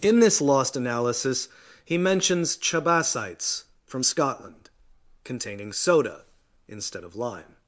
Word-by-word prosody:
In 215 Hz, +3 st, +5 dB
this 220 Hz, -8 st, +7 dB
lost 135 Hz, -1 st, +2 dB
analysis 120 Hz, +1 st, -1 dB, 0.4 s
he 170 Hz, -, -1 dB
mentions 185 Hz, -2 st, +2 dB
chabasites 165 Hz, 0 st, 0 dB, 0.2 s
from 130 Hz, -1 st, -7 dB
Scotland, 130 Hz, -, -1 dB, 0.5 s
containing 105 Hz, -4 st, -9 dB
soda -, -, +2 dB, 0.5 s
instead 105 Hz, -1 st, -7 dB
of 85 Hz, +1 st, -19 dB
lime. 110 Hz, -8 st, -9 dB
130 Hz, 110 wpm, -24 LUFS, 120-170 Hz, 0.5 s, this